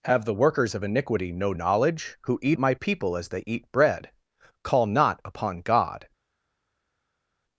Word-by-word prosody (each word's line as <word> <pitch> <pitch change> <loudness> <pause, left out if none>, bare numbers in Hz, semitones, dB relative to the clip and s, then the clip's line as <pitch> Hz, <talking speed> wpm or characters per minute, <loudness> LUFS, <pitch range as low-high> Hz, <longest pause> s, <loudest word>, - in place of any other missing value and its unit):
Have 125 -3 +2
the 110 - -1
workers 120 -1 +2
of 105 - -6
iniquity 105 -4 -1
no 95 +3 -2
knowledge, 125 - 0
Who 125 - -2
eat 150 +5 +2
my 135 0 +3
people 130 - -2
as 85 - -7
they 95 - -7
eat 115 +1 -7
bread, - - +3 0.5
Call - - +3
not - - +3
upon 95 -5 -6
God. - - +1
110 Hz, 150 wpm, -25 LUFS, 95-130 Hz, 0.5 s, my